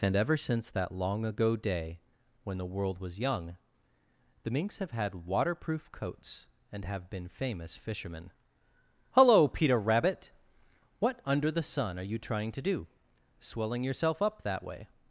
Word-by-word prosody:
And 100 0 +3
ever 110 +10 +4
since 125 -6 -1
that 95 -3 -2
long 95 +4 -2
ago 110 +1 +2
day 85 -6 -3 0.4
when 95 -1 -5
the 90 - -5
world 95 0 -3
was 90 0 -8
young, 110 -10 -2 0.9
the - - -3
Minks 155 - -1
have 195 -4 -4
had 100 -6 -4
waterproof 160 - -1
coats - - -9 0.2
and 100 -1 -8
have 95 -2 -7
been 90 -3 -7
famous 90 -6 -5
fishermen. 85 -5 -8 0.8
Hello, 245 - +10
Peter 130 -2 +3
Rabbit! 115 - +2 0.7
What 245 +1 +1
under 145 +2 +2
the 165 +1 0
sun 115 - -1
are 95 +2 -6
you 110 - -2
trying 110 -1 -3
to 135 - -6
do, 190 -3 -1 0.5
swelling 115 - -3
yourself 160 +5 +1
up 215 +1 +1
that 95 -2 -3
way?" - - -10
110 Hz, 160 wpm, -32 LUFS, 95-145 Hz, 0.9 s, Hello